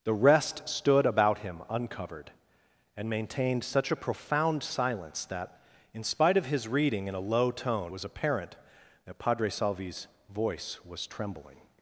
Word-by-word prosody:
The 110 - +1
rest 150 +5 +5
stood 145 -2 +5
about 105 0 +5
him 90 -5 -9
uncovered, 115 +1 -6 0.7
and 105 +2 -5
maintained 120 +3 -1
such 135 -1 +1
a - - +4
profound 150 0 0
silence 125 - -2
that, - - -8 0.3
in 110 0 -9
spite 160 - +4
of 195 - +3
his 135 -5 -2
reading 115 -6 +1
in 95 - -5
a - - -3
low 115 +6 +2
tone, 115 -8 -3
was 95 - -7
apparent - - -3 0.5
that - - -15
Padre 115 -2 +1
Salvi's 95 -1 -4 0.2
voice 110 +3 -4
was - - -7
trembling. 80 -11 -9
115 Hz, 150 wpm, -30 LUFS, 100-140 Hz, 0.7 s, rest